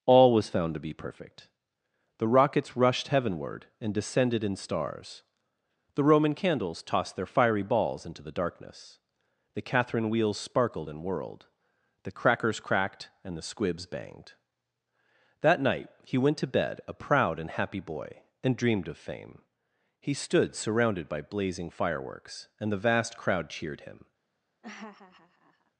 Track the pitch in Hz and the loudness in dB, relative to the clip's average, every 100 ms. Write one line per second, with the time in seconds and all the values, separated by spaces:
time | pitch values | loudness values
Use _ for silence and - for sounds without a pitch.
0 | - 127 131 113 - 101 82 78 78 - | 8 10 10 6 2 -2 -2 -4 -8 -10
1 | 67 - - - - _ _ _ _ _ | -12 -12 -18 -20 -20 _ _ _ _ _
2 | _ _ 110 127 143 151 - 123 123 127 | _ _ 4 6 6 2 -2 2 2 2
3 | - 139 120 85 67 55 - _ 110 101 | 0 0 0 -4 -6 -10 -16 _ -4 -4
4 | - 143 127 113 104 95 - 90 67 50 | -2 0 2 0 -2 -4 -4 -4 -4 -8
5 | - - _ _ _ _ _ _ _ - | -16 -20 _ _ _ _ _ _ _ 2
6 | 143 151 151 147 190 139 90 85 - 101 | 6 6 4 0 0 0 -2 -6 -2 -2
7 | - - 92 - 120 107 101 120 80 69 | -2 -6 -2 2 4 2 2 0 0 -4
8 | 87 78 76 78 87 - 50 - - - | -10 -12 -8 -4 -4 -6 -20 -18 -20 -20
9 | _ _ _ _ _ - - 127 120 120 | _ _ _ _ _ -12 -2 0 0 -2
10 | 110 113 107 101 - 131 120 85 78 76 | 0 0 0 -2 -4 0 0 -2 -10 -8
11 | 87 85 58 52 _ _ _ _ _ _ | -6 -6 -6 -12 _ _ _ _ _ _
12 | - - 131 117 117 107 - 104 98 - | -14 0 2 2 0 -4 -2 0 0 -6
13 | - _ 98 82 - - 98 85 92 71 | -20 _ -12 -10 -10 -4 -4 -4 -8 -12
14 | 50 50 - _ _ _ _ _ _ _ | -12 -18 -20 _ _ _ _ _ _ _
15 | _ _ _ _ 147 170 131 80 - _ | _ _ _ _ 2 4 2 0 -6 _
16 | - 131 139 156 143 113 65 55 - - | -4 2 2 0 0 0 0 -6 -12 -14
17 | - 143 101 78 80 - 98 98 85 76 | 2 2 2 -2 -6 -4 -4 -6 -8 -10
18 | - - _ _ 131 117 120 104 80 73 | -10 -16 _ _ -2 0 2 0 -2 -12
19 | - 62 53 - _ _ _ _ _ _ | -12 -14 -14 -20 _ _ _ _ _ _
20 | - 139 - 175 95 - - 110 117 92 | -6 -6 2 2 2 -2 -2 2 2 0
21 | 76 78 73 101 95 87 85 - 92 73 | -6 -8 -6 -4 -2 -4 -10 -4 -2 -2
22 | 64 50 - - - _ 107 101 117 117 | -8 -14 -16 -18 -18 _ -4 0 2 2
23 | 110 - - 92 78 - 82 69 - 50 | 0 -6 -2 -2 -4 -10 -10 -10 -16 -20
24 | - _ _ _ _ _ - - 220 202 | -20 _ _ _ _ _ -20 -18 -18 -20
25 | 185 180 170 _ _ _ _ | -20 _ _ _ _ _ _